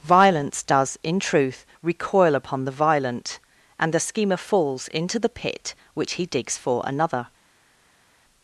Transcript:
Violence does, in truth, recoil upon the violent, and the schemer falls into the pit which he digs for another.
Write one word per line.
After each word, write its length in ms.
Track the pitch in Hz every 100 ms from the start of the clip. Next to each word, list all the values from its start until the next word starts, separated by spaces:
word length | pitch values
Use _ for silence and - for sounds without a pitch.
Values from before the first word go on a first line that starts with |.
Violence 600 | 151 180 196 165 143 -
does, 340 | - 139 135 -
in 160 | 160 185
truth, 440 | - 165 135 - _ _
recoil 500 | 160 170 - 196 175
upon 320 | 139 - 135
the 60 | 131
violent, 680 | 131 151 151 131 120 - - _ _ _ -
and 140 | 165
the 60 | 160
schemer 380 | - - 202 180
falls 500 | - 202 147 131 -
into 320 | 156 180 226
the 100 | 226
pit 460 | - - - - - _
which 200 | - -
he 120 | -
digs 320 | 185 135 113 -
for 240 | - 123
another. 420 | - 139 165 127 120 _ _ _ _ _ _ _ _ _ _ _